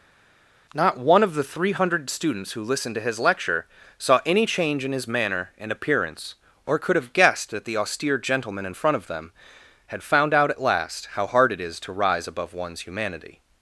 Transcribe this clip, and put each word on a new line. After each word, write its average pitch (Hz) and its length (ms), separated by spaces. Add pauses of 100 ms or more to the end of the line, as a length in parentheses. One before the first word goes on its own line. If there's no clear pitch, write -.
(720)
Not 170 240
one 160 240
of 190 120
the 147 100
three 185 280
hundred 170 380
students 104 420
who 113 100
listened 120 340
to 113 40
his 110 180
lecture 113 480 (300)
saw - 300
any 208 200
change 147 380
in 135 80
his 131 160
manner 101 500
and 110 140
appearance, 104 640 (300)
or 143 120
could 175 200
have 123 160
guessed - 380
that 104 120
the 113 140
austere 135 400
gentleman 113 480
in 92 100
front 147 240
of 90 100
them 82 240 (560)
had 101 160
found 151 300
out 147 160
at - 120
last 92 500
how 101 160
hard 123 260
it 87 80
is 85 180
to - 140
rise 92 340
above 87 280
one's 87 260
humanity. 87 600 (220)